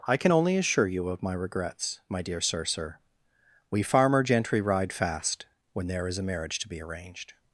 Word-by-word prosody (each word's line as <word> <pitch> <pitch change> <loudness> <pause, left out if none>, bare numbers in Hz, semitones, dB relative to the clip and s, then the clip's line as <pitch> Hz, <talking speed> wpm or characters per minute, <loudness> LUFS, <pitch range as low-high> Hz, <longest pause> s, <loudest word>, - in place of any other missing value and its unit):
"I 125 +1 +4
can 180 +4 +5
only 170 +3 +5
assure 180 - +3
you 90 -1 -3
of 90 +1 -6
my 95 -1 -3
regrets, 90 0 -4
my 90 -1 -4
dear 85 -1 -6
sir - - +1
sir. - - -3 0.7
We 105 +1 +1
farmer 135 +5 +5
gentry 115 -3 +2
ride 95 -2 0
fast - - -2 0.3
when 90 - -5
there 90 0 -3
is 90 +1 -4
a 100 - -4
marriage 85 -5 -3
to - - -5
be 85 -2 -10
arranged." 85 +2 -12
95 Hz, 200 wpm, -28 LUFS, 90-125 Hz, 0.7 s, can